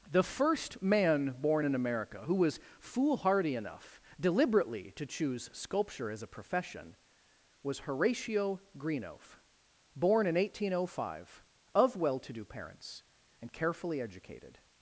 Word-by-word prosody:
The 185 +1 +5
first 285 - 0
man 165 -9 +4
born 150 +1 +3
in 140 -2 +2
America 120 -3 -3
who 175 +5 +1
was 170 -6 +3 0.2
foolhardy 195 - +2
enough 110 -3 -10 0.2
deliberately 180 - +3
to 145 +9 -8
choose 130 -4 -4
sculpture 200 - -3
as 110 +1 -8
a 115 - -10
profession 180 - -6 0.7
was 140 -1 -4
Horatio 200 - 0 0.2
Greenough, 150 0 -6 0.6
born 210 +4 +5
in 170 -1 +1
eighteen 200 +1 0
oh 180 0 +1
five, 360 - -8 0.3
of 255 -4 +6
well 145 -7 +1
to 130 - -13
do 115 -3 -10
parents, - - -12 0.4
and 120 - -13
carefully 165 -2 -2
educated. 95 -7 -12
170 Hz, 135 wpm, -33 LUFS, 130-195 Hz, 0.7 s, of